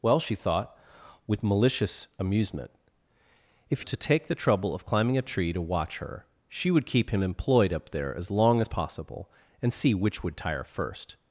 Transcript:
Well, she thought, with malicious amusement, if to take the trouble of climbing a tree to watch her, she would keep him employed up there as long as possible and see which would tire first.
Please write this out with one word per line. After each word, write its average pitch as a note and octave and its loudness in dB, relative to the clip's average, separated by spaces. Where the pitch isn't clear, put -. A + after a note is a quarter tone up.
Well, A#2 4
she A2+ -2
thought, F#2 -2
with G#2+ 0
malicious G#2+ 2
amusement, F#2+ -2
if - -2
to - -6
take - 0
the E3 -4
trouble G2 0
of - -8
climbing A#2+ 0
a B2+ 0
tree F2 -2
to F2 -2
watch E2 -4
her, - -12
she - -2
would D3+ 4
keep - 2
him G2 2
employed F#2+ 2
up - -6
there C#2 -4
as F2+ -6
long A2+ 4
as A2 0
possible - -8
and A#2+ 2
see A#2+ 4
which G2 0
would E2+ -4
tire D2 -4
first. - -8